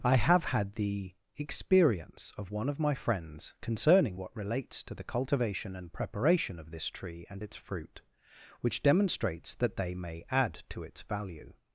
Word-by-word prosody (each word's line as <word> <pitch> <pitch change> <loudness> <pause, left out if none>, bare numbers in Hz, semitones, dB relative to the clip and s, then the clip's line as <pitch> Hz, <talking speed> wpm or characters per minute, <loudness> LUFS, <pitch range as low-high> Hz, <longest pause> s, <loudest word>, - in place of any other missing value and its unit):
I 125 +1 +5
have 170 +9 +5
had 100 -1 -1
the 100 -4 -3 0.2
Experience 150 - +3
of 100 -1 -8
one 105 +4 -3
of 145 +1 -3
my 150 -2 +2
Friends, 85 - -3
concerning 115 - +4
what 95 +3 -9
relates 115 +4 -3
to - - -9
the - - -11
Cultivation 120 -7 -1
and 90 -2 -11
Preparation 125 - +1
of 80 0 -14
this 80 -1 -3
Tree 85 -2 -8
and 100 +1 -9
its 105 - -4
Fruit, - - -9 0.6
which 120 - +2
demonstrates 145 - +4
that 120 -4 -1
they 90 -2 -3
may 85 -2 -8
add 130 -4 +1
to - - -8
its - - -6
Value. 100 -6 -7
105 Hz, 170 wpm, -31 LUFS, 90-135 Hz, 0.6 s, I